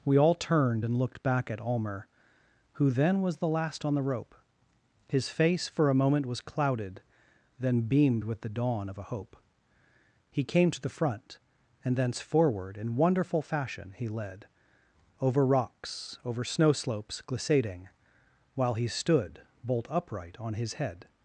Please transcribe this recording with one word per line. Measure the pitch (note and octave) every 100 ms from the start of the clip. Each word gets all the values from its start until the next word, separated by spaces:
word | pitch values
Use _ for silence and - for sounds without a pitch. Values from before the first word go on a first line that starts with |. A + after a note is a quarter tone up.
We | C#3+ C#3
all | D#3
turned | E3+ - E3 C3 A2+
and | A2+ A#2+
looked | B2+ -
back | C3+ B2+ B2
at | A2
Almer. | A2 A#2+ G#2+ G2 - _ _ _ _ _ _
Who | - C#3+
then | B2 D#3 G3
was | F#3 D#3
the | E3
last | D#3+ D#3+ -
on | D3+
the | D3
rope; | C3+ A#2+ - - _ _ _ _ _ _ _
His | C#3 -
face | - D#3+ F3+ -
for | - D3
a | C3+
moment | C3+ C#3+
was | B2+ B2
clouded, | - - C#3+ B2 G2 F#2+ _ _ _ _ _ -
Then | B2+ A#2+
beamed | A2+ C#3 C#3+ A#2
with | G#2+ A2
the | A2
dawn | G#2+ B2 A2+ G2
of | G2
a | G2
hope; | A2+ - - _ _ _ _ _ _ _ _ _
He | -
came | C3 F3 F3
to | -
the | C3+
front, | - B2 G#2 _ - _ _ _ _
and | B2+ B2
thence | B2 A#2
forward | - D#3 D#3+ G#2+ F#2+ G2+
In | A2+ A#2
wonderful | E3+ F#3 - E3
fashion | - D3+ B2+ - F#2 G2+
he | A#2
led, | A2 G2+ F#2+ - _ _ _ _ _ _ _
Over | C3 B2+ C3
rocks, | C3+ A#2 _ - - - - B2+
over | A#2
snow | A#2+ - D#3
slopes | C#3+ - G#2+ - -
glissading, | - B2 - D3 A2 F2+ F#2 _ _ _ _ _ _
While | - B2
he | A2+ A#2+
stood, | - - D#3 F2+ - - _
bolt | A2+ A#2+ -
upright | D#3+ - G2+ F2 F2+
on | A2+
his | G#2 A2+
head! | - C3+ F2 - _